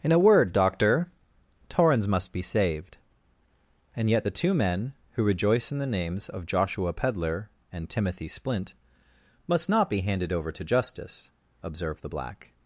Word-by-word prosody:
"In 155 - +2
a 165 - +7
word, 195 - +7
doctor, 105 - +3 0.6
Torrens 155 - +4
must 95 -2 0
be 90 - -3
saved; 90 -5 0 1.0
and 110 -1 0
yet 115 -1 +2
the 100 - -2
two 180 +2 +1
men, 105 - 0 0.2
who 115 -3 -1
rejoice 105 +6 +2
in 140 - -3
the 140 - -2
names 95 -3 -3
of 90 -3 -9
Joshua 95 -2 0
Pedler 95 -5 -3 0.2
and 85 -2 -8
Timothy 90 -7 -3
Splint, 115 - -4 0.7
must 175 +1 +2
not 215 -1 +3
be 100 - -1
handed 95 -2 -2
over 80 -3 -3
to - - -10
justice," 125 -2 -2 0.3
observed 80 -1 -6
the - - -8
Black. 65 -3 -9
100 Hz, 160 wpm, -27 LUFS, 90-130 Hz, 1.0 s, a